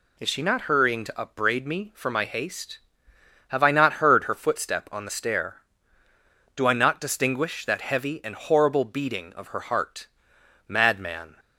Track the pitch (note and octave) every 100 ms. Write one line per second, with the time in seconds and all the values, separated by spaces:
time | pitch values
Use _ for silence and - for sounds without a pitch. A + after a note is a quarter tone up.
0 | _ _ A2 - E3+ B3 - C#3+ B2+ A#2
1 | G#2+ - A2+ - G#2+ B2 C3+ E3+ G#3 -
2 | B2+ A2+ G#2 A#2 D#3+ - - - _ _
3 | _ _ _ _ _ C3 C#3+ D3 D3+ -
4 | D#3 A#2+ - G#2+ D#3 D3+ - F2 - G#2
5 | G2+ - A#2 G2+ F2 - _ _ _ _
6 | _ _ _ _ _ - B2+ B2 C3 -
7 | D3 - C3 C3 E3 - - G#2 - C3+
8 | C#3 D#3 A2 - - D3+ D3+ C#3 A#2 C#3
9 | C3+ G2+ E2+ - G2 G2+ - A2+ - -
10 | - _ _ _ _ _ - G#2 A2+ G2
11 | F2 E2 E2 D2+ _